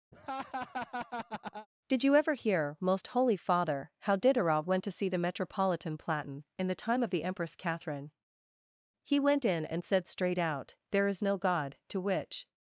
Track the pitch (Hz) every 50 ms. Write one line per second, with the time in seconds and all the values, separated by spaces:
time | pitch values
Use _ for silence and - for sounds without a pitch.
0 | _ _ - - - - 269 269 262 - - 262 247 - - 254 233 - - 247
1 | 233 - 240 240 214 _ 220 208 - 208 - 214 214 _ _ _ _ _ 262 240
2 | 247 269 277 294 302 330 294 - - 220 196 170 151 143 151 _ 185 180 190 190
3 | - - - 240 262 254 208 180 - - 180 175 175 160 143 139 - - _ _
4 | - 214 196 190 - 254 269 262 180 165 156 151 156 180 185 185 - 196 - -
5 | 202 185 185 175 170 175 - - 185 - - - 190 190 175 165 - 165 156 156
6 | - - 160 151 143 143 135 139 147 _ _ - 185 185 185 - - 226 240 254
7 | 247 190 - 165 - 180 190 - 170 160 - - - 175 165 165 - 165 147 143
8 | 139 147 _ _ _ _ _ _ _ _ _ _ _ _ _ _ _ _ _ _
9 | _ - 285 285 269 285 285 285 - 214 175 165 156 - - 175 - - 202 185
10 | 175 - - - 185 180 180 180 170 165 151 135 - - - _ _ _ - 196
11 | 202 202 196 - 208 196 202 185 - 185 180 160 143 139 - _ _ _ - 190
12 | 180 202 190 156 - _ - - - _ _ _